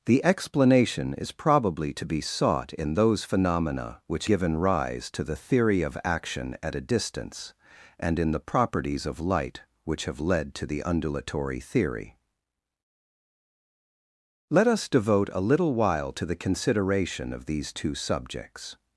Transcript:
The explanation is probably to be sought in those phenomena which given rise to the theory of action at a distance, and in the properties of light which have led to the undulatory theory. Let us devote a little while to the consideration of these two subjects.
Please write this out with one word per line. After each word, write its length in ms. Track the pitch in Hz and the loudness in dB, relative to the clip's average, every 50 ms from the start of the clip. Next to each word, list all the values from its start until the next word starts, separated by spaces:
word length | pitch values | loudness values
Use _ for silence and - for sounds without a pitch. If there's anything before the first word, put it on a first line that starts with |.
| _ | _
The 180 | - 117 135 - | 4 4 6 6
explanation 880 | 170 190 - - - - 147 131 127 131 127 120 - - - 67 67 69 | 2 2 2 -4 -4 2 4 6 8 8 6 6 4 0 -4 -4 -4 -4
is 180 | 71 - - | -6 -8 -10
probably 600 | - - - 160 147 147 117 98 80 76 78 73 71 | -10 -2 2 4 4 4 4 2 0 0 -4 -4 -4
to 120 | - - | -6 -6
be 140 | 80 80 76 | -4 -4 -4
sought 520 | 71 - - - 151 117 82 67 60 - - | -2 -4 -2 0 2 2 2 0 -2 -8 -8
in 220 | - 78 76 78 | -6 -4 -2 2
those 280 | 92 110 113 107 92 - | 2 4 4 2 0 -2
phenomena 760 | - - 95 92 90 85 85 82 76 67 65 60 57 58 - _ | -2 2 2 4 4 2 2 0 0 -2 -4 -6 -10 -12 -16 _
which 220 | - 82 80 - | -6 -6 -4 2
given 340 | - 104 87 90 85 80 78 | 0 2 2 2 0 0 2
rise 520 | 87 95 95 78 67 64 62 62 - - | 2 2 2 2 0 -2 -4 -8 -10 -8
to 140 | - - 73 | -6 -6 -4
the 100 | 69 76 | -4 -6
theory 480 | - - - - 123 117 110 101 92 | -8 -2 0 2 4 4 4 4 2
of 160 | 80 71 - - - | 0 -2 -4 -4 -2
action 520 | 90 85 80 - - - - 64 65 64 - | -2 -2 -2 -2 -6 -8 -6 -6 -8 -8 -6
at 140 | - 80 71 | -8 -6 -6
a 100 | 71 65 | -6 -2
distance, 680 | - 123 107 - - - - 55 - - - - - _ _ _ - - - - - _ - | 0 0 0 0 -2 -8 -8 -10 -10 -12 -14 -16 -16 _ _ _ -20 -20 -20 -20 -20 _ -4
and 180 | - 85 82 82 | -2 0 2 2
in 120 | 82 80 | 2 2
the 100 | 78 73 | 2 0
properties 680 | - - - 131 120 - - 90 71 71 71 67 - | -2 0 0 0 2 2 0 -2 -2 -2 -4 -4 -4
of 120 | 78 69 - | -6 -6 -4
light 440 | 78 92 98 82 67 64 _ - - _ _ _ _ | -2 0 0 0 -2 -4 _ -16 -20 _ _ _ _
which 200 | 80 78 - - | -6 -6 -4 -4
have 160 | - 71 69 | -8 -6 -4
led 340 | 76 87 92 80 73 69 - | 0 0 0 0 0 -4 -8
to 120 | - - | -10 -6
the 180 | 65 76 71 - | -4 -4 -4 -2
undulatory 760 | 87 87 82 73 78 71 69 - - - 76 69 67 65 64 | 0 0 0 0 -2 -4 -4 -6 -6 -4 -4 -4 -4 -6 -8
theory. 580 | - - - 131 95 69 58 53 50 53 - _ _ _ _ _ _ _ _ _ _ _ _ _ _ _ _ _ _ _ _ _ _ _ _ _ _ _ _ _ _ _ _ _ _ _ _ _ _ _ _ _ _ _ _ _ _ _ | -10 -2 0 0 0 0 -2 -6 -10 -12 -18 _ _ _ _ _ _ _ _ _ _ _ _ _ _ _ _ _ _ _ _ _ _ _ _ _ _ _ _ _ _ _ _ _ _ _ _ _ _ _ _ _ _ _ _ _ _ _
Let 180 | 143 175 220 | 4 4 6
us 200 | 240 226 196 - | 4 2 0 0
devote 420 | - - 131 98 110 104 101 101 - - | 2 2 2 4 6 4 4 4 2 0
a 80 | 92 | -2
little 320 | 95 107 143 170 180 160 127 | 2 2 2 4 2 0 2
while 400 | 113 110 98 85 76 69 67 67 | 2 2 2 2 0 -2 -4 -6
to 120 | - 90 | -6 -4
the 120 | 80 87 | -4 -4
consideration 960 | - - 98 92 - - 139 120 104 98 95 98 98 90 - - - 65 62 64 | -4 0 -2 0 0 2 2 2 2 2 2 2 2 0 -2 -4 -8 -6 -6 -8
of 120 | 62 62 | -8 -6
these 280 | - 78 76 69 - - | -4 -4 -4 -4 -6 -8
two 200 | - - 80 69 | -4 -4 -4 -4
subjects. 840 | - - - 95 69 62 - - 62 - - _ - - - - _ _ _ _ | -4 -4 -4 -4 -4 -4 -8 -10 -10 -12 -12 _ -16 -16 -16 -18 _ _ _ _